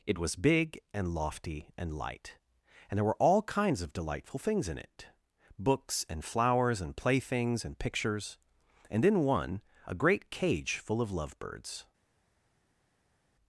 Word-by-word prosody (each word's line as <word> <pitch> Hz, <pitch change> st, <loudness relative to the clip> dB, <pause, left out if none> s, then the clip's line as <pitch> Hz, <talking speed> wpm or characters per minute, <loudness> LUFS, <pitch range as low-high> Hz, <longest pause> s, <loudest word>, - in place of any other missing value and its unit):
It 105 Hz, -, +1 dB
was 85 Hz, 0 st, -1 dB
big 160 Hz, -, +4 dB
and 100 Hz, -4 st, -2 dB
lofty 80 Hz, 0 st, -6 dB
and 80 Hz, -3 st, -6 dB
light, 75 Hz, -, -9 dB, 0.5 s
and 100 Hz, -, -3 dB
there 105 Hz, -, +2 dB
were 110 Hz, -, +1 dB
all 205 Hz, +5 st, +7 dB
kinds 205 Hz, -, +1 dB
of 75 Hz, -4 st, -10 dB
delightful 80 Hz, -, -6 dB
things 205 Hz, +2 st, 0 dB
in -, -, -6 dB
it -, -, -15 dB, 0.5 s
books 135 Hz, +6 st, +1 dB
and 80 Hz, -1 st, -8 dB
flowers 120 Hz, -1 st, +3 dB
and 75 Hz, -5 st, -8 dB
playthings 120 Hz, -2 st, +1 dB
and 70 Hz, -, -11 dB
pictures, 105 Hz, -2 st, -3 dB, 0.5 s
and 105 Hz, -, +1 dB
in 195 Hz, -6 st, +6 dB
one 110 Hz, -8 st, 0 dB, 0.3 s
a -, -, -6 dB
great -, -, +3 dB
cage 70 Hz, -3 st, 0 dB
full 110 Hz, +3 st, -2 dB
of 110 Hz, -5 st, -2 dB
lovebirds. 75 Hz, -6 st, -8 dB
105 Hz, 145 wpm, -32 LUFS, 85-130 Hz, 0.5 s, all